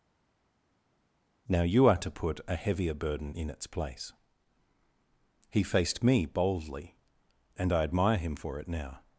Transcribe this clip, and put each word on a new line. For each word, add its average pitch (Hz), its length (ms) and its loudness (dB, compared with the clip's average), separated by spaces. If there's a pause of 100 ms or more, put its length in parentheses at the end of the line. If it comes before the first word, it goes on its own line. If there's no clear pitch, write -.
(1500)
Now 87 140 4
you 110 240 6
are 95 120 8
to 80 120 -6
put 80 380 -6
a 90 80 -2
heavier 87 380 -2
burden 76 380 -6
in 76 180 -6
its - 160 -14
place." - 460 -8 (1400)
He 104 120 4
faced - 400 0
me 117 220 4
boldly, 82 720 -2 (580)
and 92 160 0
I 82 120 2
admire 90 340 2
him 80 180 -4
for 73 240 -8
it - 80 -12
now. 71 340 -8 (180)